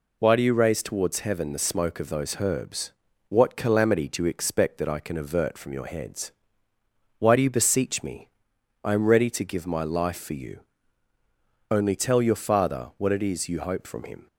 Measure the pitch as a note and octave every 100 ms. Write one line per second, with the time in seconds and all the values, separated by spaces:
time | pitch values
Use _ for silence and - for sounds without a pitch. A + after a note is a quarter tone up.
0 | _ _ A2 A#2 B2 A#2 A2+ G#2+ - G#2
1 | F2+ - G#2+ F2+ D2+ C#2+ - F#2 E2+ -
2 | D2+ D#2 D2 - G2+ D2 G#1 - - _
3 | _ _ _ G#2 - - A#2 A2 A2 F#2
4 | D2 - E2+ - - - F#2+ - D2+ D2+
5 | - E2 C#2+ E2+ D2+ - - C2+ B1+ E2
6 | A#1 - - _ _ _ _ _ _ _
7 | _ _ A2 B2 C3+ B2 - C3 B2+ -
8 | C#2+ A#1+ - _ _ _ _ _ - G#2
9 | G#2+ A2+ A#2+ - G2 F#2 E2+ E2 D#2+ E2+
10 | F2 F2+ - D2 A#1+ G1+ _ _ _ _
11 | _ _ _ _ _ _ _ G#2+ G2+ F#2+
12 | - B2 A#2 G#2 - G#2 F2 C2+ B1 _
13 | G2+ G2+ G2+ E2+ - E2+ D#2 F#2 - A#1
14 | - - -